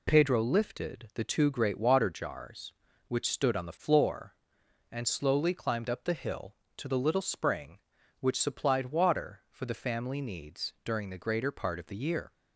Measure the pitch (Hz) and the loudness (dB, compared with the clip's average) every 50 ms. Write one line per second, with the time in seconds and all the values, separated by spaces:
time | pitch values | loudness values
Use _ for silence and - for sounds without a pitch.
0 | _ - 156 156 147 143 127 113 113 120 147 202 214 - - - 85 78 80 - | _ 6 6 6 6 6 4 2 2 2 2 2 0 0 -6 -6 -6 -6 -6 -10
1 | - 107 _ - 113 - - - 147 147 135 127 113 104 - - 107 120 131 135 | -16 -8 _ -4 -4 -2 2 2 2 2 4 2 0 0 0 2 4 4 4 4
2 | 117 95 80 - - 76 69 62 62 58 - - - - _ _ _ _ _ _ | 4 2 -2 -4 -8 -6 -6 -8 -12 -12 -14 -16 -16 -16 _ _ _ _ _ _
3 | _ _ 120 120 - - - - - 127 104 95 87 87 - _ - - 151 151 | _ _ -4 -2 -2 -2 -2 2 2 2 2 0 -4 -6 -10 _ 0 4 4 6
4 | 131 95 - - - - _ _ _ _ _ _ _ _ _ _ _ _ - 117 | 6 4 -2 -6 -12 -16 _ _ _ _ _ _ _ _ _ _ _ _ -8 -4
5 | 120 - - - 143 135 135 143 156 175 180 - - 135 117 117 117 120 120 - | -2 -2 -2 0 2 2 2 4 2 0 -2 -2 -2 -2 -2 -2 -2 -4 -4 -2
6 | _ - 170 - - 110 92 - - 104 _ _ _ _ _ - - 131 131 127 | _ -2 -2 0 -2 -4 -4 -4 -8 -12 _ _ _ _ _ -12 -4 -2 0 2
7 | 127 151 165 190 190 - - _ - 147 101 80 71 73 73 - _ _ _ _ | 2 2 0 0 -2 -4 -6 _ 0 0 0 -2 -6 -14 -18 -20 _ _ _ _
8 | _ _ _ _ - 131 131 - - 147 131 - - 143 131 131 127 127 143 160 | _ _ _ _ 0 0 0 2 -2 -2 -2 0 2 2 2 2 0 -2 2 4
9 | 185 185 156 92 78 78 98 - _ _ _ - 139 117 117 - - 127 117 117 | 4 4 4 2 -2 -8 -14 -18 _ _ _ -8 -6 -6 -6 -4 -4 -4 -4 -2
10 | 120 127 135 143 139 120 95 82 73 76 82 - - - _ _ _ - 113 107 | -4 -4 -4 -4 -4 -6 -6 -8 -10 -12 -10 -8 -10 -10 _ _ _ -4 -4 -2
11 | 101 95 92 90 - 110 110 113 120 139 139 - - 95 85 85 85 - 101 104 | -4 -6 -10 -6 -4 -2 -2 0 -2 -2 -4 -2 -4 -4 -4 -4 -8 -8 -8 -6
12 | 131 160 170 123 - - _ _ _ _ _ | -4 -4 -4 -4 -6 -10 _ _ _ _ _